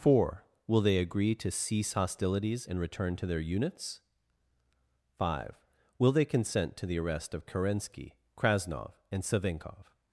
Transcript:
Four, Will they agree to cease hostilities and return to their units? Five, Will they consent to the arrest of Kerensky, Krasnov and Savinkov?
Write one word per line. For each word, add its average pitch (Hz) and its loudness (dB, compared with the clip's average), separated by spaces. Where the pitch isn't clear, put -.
Four, 98 4
Will 110 4
they 101 4
agree 101 2
to 98 -4
cease - -2
hostilities 101 -2
and 92 -6
return 90 -4
to 98 -6
their 85 -2
units? 98 -4
Five, 82 -4
Will 127 6
they 151 2
consent 110 -2
to - -8
the 85 -2
arrest 80 -4
of 80 -10
Kerensky, - -4
Krasnov 92 -2
and 95 -4
Savinkov? 92 -4